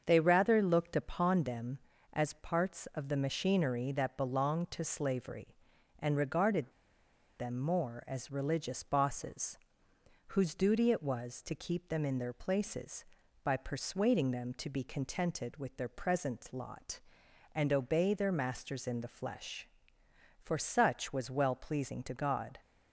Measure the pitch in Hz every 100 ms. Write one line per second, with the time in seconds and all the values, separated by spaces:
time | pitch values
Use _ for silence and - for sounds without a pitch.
0 | - 165 160 180 196 220 190 170 - 151
1 | - - 180 185 127 117 120 135 - _
2 | _ - 151 - - 170 185 - - -
3 | 139 143 135 - 185 196 143 120 127 143
4 | 131 - 131 135 139 160 175 - 160 -
5 | 143 127 - - - - _ _ _ -
6 | 151 143 139 165 208 196 123 _ _ _
7 | _ _ _ - 123 123 143 180 127 117
8 | - 131 - 139 139 165 123 123 - 143
9 | 139 - 147 - - - _ _ _ _
10 | - _ - - 180 - 196 220 233 226
11 | 143 123 123 - - 151 - 175 - 165
12 | 143 131 123 - - 190 202 - - -
13 | - - _ _ - 131 - 139 - 185
14 | 214 226 131 123 123 127 147 135 127 143
15 | 135 - 180 - 123 - 147 - 127 -
16 | - 180 277 226 - 131 113 107 - -
17 | - - - - - 156 147 139 127 160
18 | 190 202 196 170 127 123 - 131 - 120
19 | 117 - 127 104 - - - _ _ _
20 | _ _ - - - 160 - - 214 -
21 | - 135 123 131 139 123 - 151 131 -
22 | - 123 143 123 113 131 _ _ _